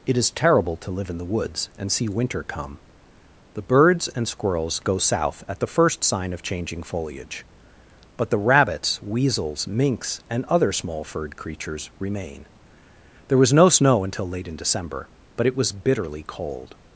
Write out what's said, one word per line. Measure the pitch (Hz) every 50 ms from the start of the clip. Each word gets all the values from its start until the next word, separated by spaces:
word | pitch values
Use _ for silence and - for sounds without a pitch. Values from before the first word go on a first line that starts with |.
| -
It | - 127
is | 123 113 -
terrible | - - 151 170 160 113 90 87 82
to | - - 104
live | 90 95 98 87
in | 87 85
the | 87
woods | 87 104 110 82 - 76 - - - -
and | - 98 101
see | - - 120
Winter | 107 95 110 123 123 - 85
come. | 73 - - - 69 69 69 - - - _ - _ - _ - _ - - - _ _
The | _ 107
Birds | - - 127 135 156 175 180 170 -
and | - - 127 117 -
Squirrels | - - - 98 90 82 80 82 - -
go | - - 95
south | 92 - - 120 87 78 71 - - -
at | - 95 -
the | 120
first | - - - 165 165 - - -
sign | - - 95 92 92
of | 90 85
changing | - - 95 90 87 - 85 85 82
foliage, | - - 85 80 76 71 65 62 - - - - - - - - - - - - - - - - - _
but | - 117 -
the | 120
Rabbits, | 104 101 117 131 143 135 104 82 73 - - - -
Weasels, | - 101 107 120 135 135 - 113 85 78 73 - -
Minks, | 98 95 117 139 143 120 - - - - - - -
and | 117 120 -
other | - 165 175 156 101
small | 92 - - 92 80 78 76
furred | - - 82 78 73 -
creatures | - - 80 78 76 - 80 78 76 - - - -
remain, | 95 98 101 101 92 73 71 71 73 - _ - - - - - - - - - - - - - -
There | - 139
was | 127 135 117 135
no | 151 180
snow | 185 - - 139 139 127 104 92
until | 98 - - 101
late | 90 92 92 90
in | 92 80
December, | 76 - - - 104 87 76 67 65 71 - - - - _ -
but | - 120
it | 131 127
was | 135 123 - 101
bitterly | 98 - 131 135 113 90 76 73 76 80
cold. | - - - 90 76 67 64 65 71 - - - - -